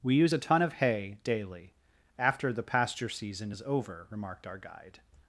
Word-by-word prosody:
"We 130 0 +4
use 165 +3 +7
a 160 - +3
ton 165 +2 +4
of 170 -4 0
hay 105 -6 +1
daily, 95 -6 -4 0.4
after 135 0 +2
the 115 +1 -4
pasture 120 -1 0
season 105 0 -7
is 100 -1 -9
over," 140 -6 -3
remarked 100 -4 -10
our - - -10
guide. - - -17
120 Hz, 180 wpm, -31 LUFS, 105-135 Hz, 0.4 s, use